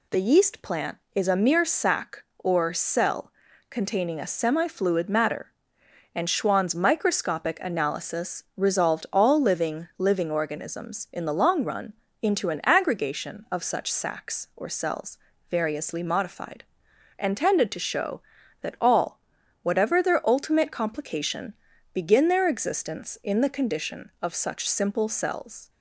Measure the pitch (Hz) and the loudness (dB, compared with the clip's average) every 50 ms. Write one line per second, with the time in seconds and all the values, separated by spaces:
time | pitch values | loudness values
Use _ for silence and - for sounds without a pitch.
0 | _ _ - 190 190 214 277 359 403 - - - - - 180 160 143 151 - _ | _ _ -2 0 2 6 6 6 6 4 -2 -8 -6 -6 -4 -4 -4 -6 -8 _
1 | _ _ _ 202 180 185 185 185 208 254 311 339 339 320 - - - 196 160 - | _ _ _ 0 2 2 2 4 4 4 4 4 2 0 -2 0 2 2 0 0
2 | - _ - - _ _ _ _ - 190 180 175 165 165 175 - - - - - | -4 _ -16 -18 _ _ _ _ -2 2 2 2 2 0 -2 -4 -4 -2 0 2
3 | 208 160 - - - - _ _ _ _ - _ _ _ - 247 196 - - 190 | 2 2 0 -2 -8 -12 _ _ _ _ -20 _ _ _ -4 -4 -4 -2 -2 -2
4 | 180 170 165 151 135 - - - - 233 269 320 339 330 - - 196 180 170 165 | -2 -2 -4 -6 -6 -8 -6 -2 0 0 0 0 -2 -4 -4 -2 0 0 2 0
5 | 175 196 196 214 175 165 147 - - _ _ _ _ _ _ _ _ _ _ - | 0 0 0 2 2 0 -2 -4 -8 _ _ _ _ _ _ _ _ _ _ -20
6 | _ _ _ - 175 175 - - - 214 196 196 190 170 165 170 180 208 302 320 | _ _ _ -6 -2 -2 -2 0 2 2 4 4 2 0 -2 2 2 2 2 2
7 | - 349 - - - - 165 165 - 165 160 - - 185 175 170 151 147 - - | 0 0 0 0 -2 -2 -4 -2 -2 -4 -6 -4 -6 -4 -2 0 0 -2 -2 -4
8 | - - - 165 180 - - - _ _ _ - 190 196 185 190 175 165 160 156 | -8 -6 -6 -6 -6 -6 -10 -14 _ _ _ 0 0 2 4 4 4 4 2 0
9 | - - - 190 208 254 294 311 277 208 185 165 170 160 156 160 165 - _ - | -4 0 2 4 6 6 6 4 4 2 2 2 0 -2 -2 -6 -10 -12 _ 0
10 | 180 196 202 180 170 156 156 156 156 151 151 - - 156 - - - - 202 - | 2 2 2 2 0 -2 -2 -2 -2 -2 -6 -8 -8 -10 -10 -10 -10 -10 -12 -12
11 | - _ - - 165 156 147 165 220 330 381 349 214 151 117 101 110 214 - _ | -12 _ -8 -4 -4 -2 0 2 2 2 2 2 -2 -2 -4 -6 -8 -10 -16 _
12 | _ _ _ _ - 214 202 - - 175 156 147 - 233 302 381 370 339 233 175 | _ _ _ _ 0 0 0 0 0 -2 -2 0 2 4 4 4 4 2 0 0
13 | 151 135 143 - - 143 - 202 - _ 180 175 - - - - - - - - | -2 -4 -4 -6 -8 -10 -12 -14 -8 _ -6 -4 -4 -4 -6 -4 -4 -4 -4 -4
14 | - - - - _ - - - - _ _ - - - - - - 156 - - | -4 -6 -8 -8 _ -8 -8 -8 -10 _ _ -12 -8 -8 -6 -4 -4 -4 -4 -6
15 | - - - _ _ _ _ _ _ _ 175 175 170 156 151 147 151 - - 170 | -8 -14 -18 _ _ _ _ _ _ _ -2 0 0 0 -2 -4 -6 -6 -6 -6
16 | 175 165 165 190 190 170 - - - - - - - _ _ _ _ _ _ _ | -2 0 0 0 0 -2 -8 -12 -12 -12 -12 -18 -20 _ _ _ _ _ _ _
17 | _ _ _ - - 190 196 - 294 381 403 330 247 202 - 175 - - - - | _ _ _ -4 -2 -2 0 2 4 4 6 4 4 2 0 -6 -6 -4 -4 -4
18 | - - - 160 _ _ _ - - - _ _ - 170 - _ - 247 240 185 | -4 -4 -6 -10 _ _ _ -20 -20 -20 _ _ -8 -8 -4 _ 2 4 4 4
19 | - - - _ _ _ _ _ _ _ _ _ _ 175 175 175 202 254 339 359 | 2 0 -6 _ _ _ _ _ _ _ _ _ _ 0 2 2 2 4 4 2
20 | 359 370 349 - - - 240 277 - - 311 311 302 - - - 226 220 220 - | 4 4 2 4 4 4 2 2 2 2 2 2 2 0 -2 -4 -4 -4 -4 -8
21 | - - - 151 147 - - - - - - _ _ _ _ _ _ _ _ 190 | -10 -6 -6 -4 -4 -4 -6 -6 -8 -10 -12 _ _ _ _ _ _ _ _ -6
22 | 165 160 208 254 302 339 359 381 381 349 254 - - - - - - - 160 - | 4 6 6 6 6 4 4 4 2 2 0 0 -4 -6 -6 -4 -6 -8 -8 -8
23 | - - - - - 202 202 220 262 277 - - 269 226 165 156 - - - - | -10 -14 -16 -8 -4 0 2 2 2 2 2 0 0 0 0 -2 -4 -6 -10 -12
24 | - - _ _ - 175 - - - - - - - - - - 196 202 202 226 | -16 -18 _ _ -6 -4 -4 -4 -6 -6 -6 -4 -4 -4 -2 0 -2 0 0 -2
25 | 214 220 - - - 151 - - - 226 - - - _ _ _ | -2 -2 -2 -4 -4 -4 -4 -6 -10 -14 -16 -18 -20 _ _ _